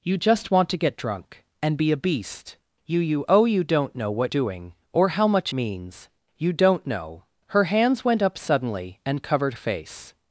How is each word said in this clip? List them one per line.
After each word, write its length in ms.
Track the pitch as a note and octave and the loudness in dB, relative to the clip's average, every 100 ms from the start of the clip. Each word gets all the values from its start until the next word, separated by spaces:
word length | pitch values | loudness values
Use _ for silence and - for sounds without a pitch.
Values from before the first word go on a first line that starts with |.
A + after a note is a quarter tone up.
You 140 | E3+ F#3 | -2 0
just 320 | G#3+ A3+ - | 2 2 2
want 180 | F#3 F3+ | 2 2
to 120 | E3+ | 0
get 160 | E3 - | -2 -2
drunk, 460 | A#2+ G2 - - _ _ | -6 -6 -10 -20 _ _
and 160 | D#3 D3 | -2 0
be 140 | D#3 | 0
a 60 | D3 | 2
beast. 600 | F#3 C#3+ F#2+ - - - _ _ - | 0 -2 -6 -14 -18 -20 _ _ -4
You 120 | E3+ | -2
you 240 | E3 D3 - | 0 -2 4
oh 160 | G3+ | 4
you 180 | A#3 G3+ | 4 0
don't 320 | D#3+ D#3 C#3 | 2 0 0
know 140 | B2 G#2+ | -4 -4
what 240 | G#2 B2 | -2 -2
doing, 460 | C#3+ A#2 F#2 F2 - _ | 0 -2 -6 -14 -20 _
or 180 | - F#3 | 0 0
how 180 | F3 G#3+ | 2 2
much 260 | G3+ - | 2 0
means! 560 | C3 A2+ F#2+ F2+ - - _ _ _ | -4 -4 -6 -10 -16 -20 _ _ _
You 140 | E3 | -2
don't 340 | E3 F#3 F3+ C#3 | 4 4 4 -2
know!" 380 | G2+ D#2+ E2 _ _ _ | -6 -8 -16 _ _ _
Her 160 | G3+ | 0
hands 400 | F3 G#3+ A#3+ C4 | 2 2 2 2
went 180 | B3 A3+ | 0 2
up 160 | G3 - | 0 -2
suddenly 640 | - C#3 B2 G2+ F2+ - C#3 | -2 0 0 -4 -8 -8 -4
and 180 | C#3+ | -4
covered 300 | - C#3+ C#3 | -2 0 0
face. 600 | A#2 - F#2 D#2 - - _ _ | -4 -6 -6 -8 -18 -20 _ _